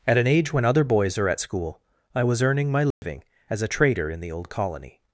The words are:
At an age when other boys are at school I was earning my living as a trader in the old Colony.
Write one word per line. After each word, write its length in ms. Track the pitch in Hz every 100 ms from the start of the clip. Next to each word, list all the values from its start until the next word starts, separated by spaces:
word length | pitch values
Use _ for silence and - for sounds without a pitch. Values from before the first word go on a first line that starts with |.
| -
At 100 | 120
an 100 | 120
age 240 | 156 151
when 140 | 143
other 180 | 117 143
boys 340 | 139 110 98 98
are 100 | 95
at 120 | -
school 420 | - 95 82 - _ _ _ 127
I 80 |
was 180 | 120 117
earning 300 | 131 139 143
my 120 | 139
living 400 | 147 - 85 69 _ _ _
as 140 | 107
a 60 | 110
trader 440 | - 143 98 78
in 80 | 82
the 120 | 85
old 180 | 82 87
Colony. 520 | - 98 76 65 _ _